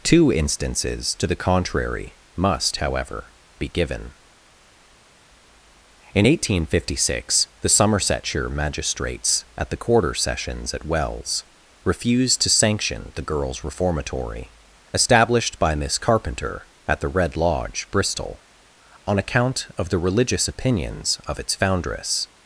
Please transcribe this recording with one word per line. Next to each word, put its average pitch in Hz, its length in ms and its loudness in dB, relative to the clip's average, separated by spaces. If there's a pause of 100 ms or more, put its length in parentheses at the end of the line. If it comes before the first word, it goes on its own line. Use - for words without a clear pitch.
Two 156 300 6
instances 64 800 -2
to - 140 -2
the 85 80 0
contrary 62 800 0 (180)
must, 87 420 0
however, - 560 -4 (260)
be 76 100 -4
given. 67 440 -4 (2000)
In 101 140 6
eighteen 104 420 2
fifty - 520 0
six - 300 0 (120)
the 101 100 -2
Somersetshire 90 800 2
magistrates - 920 -2 (140)
at - 120 -4
the - 80 -4
Quarter 101 360 2
Sessions 60 600 -4
at 71 120 -8
Wells 71 580 -4 (400)
refused 120 580 2
to 95 80 2
sanction 107 680 0
the - 60 -4
Girls' 69 420 -4
Reformatory, 65 920 -4 (380)
established 117 680 4
by 78 160 2
Miss 71 220 -2
Carpenter 90 680 -2 (200)
at 76 140 0
the 71 80 -2
Red 80 260 0
Lodge, 78 560 -2
Bristol, - 500 -2 (640)
on 104 120 2
account 123 500 0 (100)
of 92 120 -4
the 95 80 2
religious 92 500 2
opinions 78 800 -2
of 73 120 -6
its - 160 -4
foundress. - 720 0 (180)